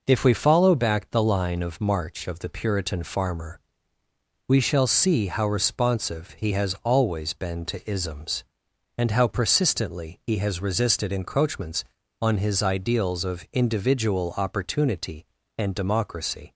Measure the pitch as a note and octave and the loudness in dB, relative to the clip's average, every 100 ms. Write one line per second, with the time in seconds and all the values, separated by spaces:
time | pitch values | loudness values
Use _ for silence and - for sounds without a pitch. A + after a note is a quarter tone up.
0 | - B2+ C3 A#2 D3 E3 F#3+ D#3 A#2 G#2+ | 2 4 4 4 4 6 6 4 2 0
1 | - A#2 A2 G2 F2 F2 E2+ E2 G2+ F#2+ | 0 0 2 2 0 0 -2 -2 0 0
2 | D#2+ - - E2 - - A#2 G2+ - F#2 | -2 -8 -8 -6 -8 -4 0 0 0 -4
3 | E2 - F#2 E2+ D#2+ - _ _ _ _ | -2 -2 -2 -2 -8 -12 _ _ _ _
4 | _ _ _ _ - C3+ - C#3+ B2+ - | _ _ _ _ 2 2 4 2 2 2
5 | F#3 D3 G2 A2 G#2+ G#2 - - B2 A#2+ | 2 2 0 -2 0 0 -2 0 0 0
6 | - E2 E2+ - G#2+ G2 G2 F#2 A#2 C3 | -4 -8 -10 -4 -2 0 -2 -2 0 2
7 | A#2 E2 D#2+ - F2 E2+ E2 F#2+ - G2 | 2 -2 -6 -6 -6 -4 -6 -8 -4 -4
8 | E2+ D2 D2+ - - _ _ _ _ - | -4 -8 -8 -8 -8 _ _ _ _ -4
9 | A#2+ A2 B2 - A2+ - F#3 - G2 F2 | 0 2 2 2 2 2 2 0 -4 -4
10 | E2 E2+ - G#2 G#2 F2 G2 F#2 A#2+ - | -8 -8 -4 0 0 -2 -2 0 0 0
11 | G2 F#2+ F#2 C#3 D3+ - D#2+ D#2+ - _ | 0 -2 -2 0 0 -2 -6 -8 -10 _
12 | _ _ A2+ G#2 G#2 G2 G2+ F#2+ G2 A#2+ | _ _ 0 2 0 0 0 0 0 0
13 | F#2 F2+ F#2 F2 - C3 B2 G#2+ G#2 C3+ | 0 -2 -4 -6 -4 0 0 2 0 2
14 | A2 F#2+ F2 - F#2+ G#2 - - D3 F#2+ | 2 0 -2 -2 -2 -2 -4 0 0 0
15 | - D#2 - _ _ - G2+ F#2+ F#2+ A2 | -6 -10 -14 _ _ -4 -2 0 0 0
16 | G#2 E2 - - D2+ | 0 -6 -8 -10 -12